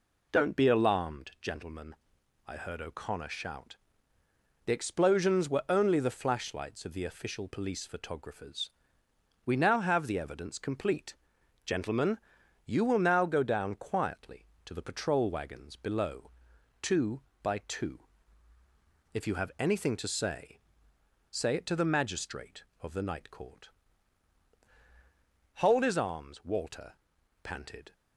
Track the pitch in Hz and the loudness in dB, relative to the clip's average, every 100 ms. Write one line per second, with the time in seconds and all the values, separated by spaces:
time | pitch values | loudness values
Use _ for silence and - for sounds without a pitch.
0 | _ _ _ 160 147 - 131 113 113 98 | _ _ _ 2 2 4 6 8 6 4
1 | 82 73 65 - - 78 82 78 78 80 | 0 -8 -16 -10 -8 -8 -10 -12 -14 -18
2 | _ _ _ _ - 76 - 82 78 - | _ _ _ _ -14 -10 -8 -8 -10 -10
3 | - 95 78 - 92 69 - - _ _ | -4 -4 -4 -8 -8 -10 -14 -20 _ _
4 | _ _ _ _ _ _ - 120 - - | _ _ _ _ _ _ -2 -2 -2 4
5 | 180 202 185 190 147 139 - 185 208 165 | 6 6 4 4 2 0 2 4 4 4
6 | 123 - 135 120 - 73 69 - 90 90 | 2 0 -2 -2 -4 -8 -10 -10 -8 -4
7 | 87 - - - 95 - 95 87 - - | -6 -6 -8 -6 -8 -6 -6 -6 -10 -12
8 | - 82 82 - 82 - - _ _ _ | -10 -10 -10 -14 -14 -10 -10 _ _ _
9 | _ _ _ _ - 127 175 233 185 175 | _ _ _ _ 0 4 6 4 4 2
10 | 139 95 80 - 85 - - 135 202 180 | 2 -2 -2 -8 -8 -6 -6 -2 0 -2
11 | - - _ _ _ _ - 92 95 113 | -4 -20 _ _ _ _ -4 -2 0 2
12 | 160 220 _ _ _ _ - 123 240 233 | 2 0 _ _ _ _ -2 2 4 4
13 | 175 180 180 156 123 107 98 101 - 190 | 6 4 4 2 2 0 0 -4 -2 0
14 | 107 - - - _ _ - 87 - - | 0 -4 -16 -20 _ _ -12 -10 -8 -6
15 | - 143 110 82 73 64 69 - 101 107 | 2 2 2 0 -8 -12 -16 -8 -2 0
16 | 92 67 - - - - _ _ - 180 | -2 -4 -16 -20 -20 -20 _ _ 2 2
17 | 110 127 _ _ 104 104 - - 82 65 | 2 -2 _ _ -2 -2 -4 -4 -4 -6
18 | _ _ _ - _ - _ _ _ _ | _ _ _ -20 _ -20 _ _ _ _
19 | _ 110 110 92 92 - 151 208 147 110 | _ -4 -2 -2 -2 -2 0 2 0 -2
20 | 104 - 104 69 - - _ _ _ _ | -4 -2 -2 -4 -12 -20 _ _ _ _
21 | _ _ _ - 117 156 - 170 165 151 | _ _ _ -2 0 0 -2 2 4 4
22 | 120 92 - 69 - - - _ 82 90 | 2 -4 -8 -10 -12 -20 -20 _ -6 -4
23 | 98 76 - - 64 71 - _ _ _ | -4 -4 -10 -16 -16 -16 -20 _ _ _
24 | _ _ _ _ _ _ _ - - - | _ _ _ _ _ _ _ -20 -20 -20
25 | _ _ _ _ _ - 185 247 254 170 | _ _ _ _ _ 2 4 6 4 0
26 | 101 80 69 - 85 104 80 - - _ | -2 -4 -10 -14 -4 -4 -4 -12 -16 _
27 | _ _ _ _ - 73 71 - - _ | _ _ _ _ -10 -10 -10 -16 -18 _
28 | _ | _